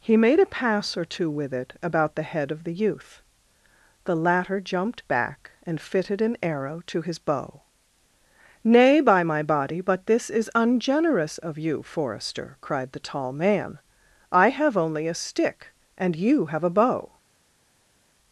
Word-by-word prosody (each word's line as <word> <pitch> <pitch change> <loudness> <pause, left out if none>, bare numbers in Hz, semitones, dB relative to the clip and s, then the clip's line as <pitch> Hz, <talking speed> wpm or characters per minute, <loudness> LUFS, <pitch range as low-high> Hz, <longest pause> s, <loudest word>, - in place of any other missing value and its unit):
He 225 -1 +4
made 235 - +6
a 390 - +7
pass 215 -6 -1
or 175 - -3
two 170 0 -4
with 145 -3 -5
it 125 0 -7
about 160 -3 0
the 155 - -3
head 155 -3 -4
of 155 +1 -8
the 170 - -6
youth. 210 +4 -4 0.8
The 180 - 0
latter 180 +4 +1
jumped 185 +4 -5
back - - -2
and 165 -3 -6
fitted 195 +4 -3
an 225 +2 0
arrow 155 -1 -4
to 175 - -4
his 165 -1 -7
bow. - - -5 1.0
"Nay, 245 +6 +8
by 195 - +6
my 155 -3 -1
body, 150 +1 -1
but 185 0 -1
this 230 +2 +2
is 225 0 -1
ungenerous 245 - +2
of 160 -2 -9
you, 160 0 -3
forester," - - -7
cried 130 0 -5
the 150 - -10
tall 135 -4 -7
man. 180 +4 0 0.5
"I 185 +4 +7
have 295 +3 +1
only 160 -3 -1
a 165 - -2
stick 320 - -3 0.3
and 180 -2 0
you 210 - +2
have 155 +1 -5
a 180 - +3
bow! 210 +7 +2
180 Hz, 165 wpm, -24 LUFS, 155-225 Hz, 1.0 s, Nay